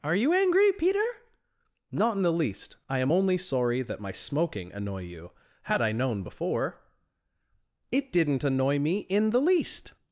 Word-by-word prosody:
"Are 155 +3 0
you 255 - +3
angry, 385 +2 +5
Peter?" 390 +3 +1 0.9
"Not 225 -2 +1
in 195 - +1
the 170 -2 +3
least; 155 - -3
I 135 -1 0
am 130 +4 +2
only 185 +1 +3
sorry 130 -8 0
that 120 - -6
my 100 -2 -6
smoking 140 - -2
annoy 100 -2 -6
you 85 0 -12 0.3
had - - 0
I 110 -1 +2
known 115 -4 -1
before" 90 - -4 1.1
"It 270 +2 -1
didn't 150 -6 +2
annoy 135 +1 +2
me 160 +8 0
in 210 +3 +2
the 245 +3 +3
least!" 350 +4 0
155 Hz, 165 wpm, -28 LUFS, -, 1.1 s, angry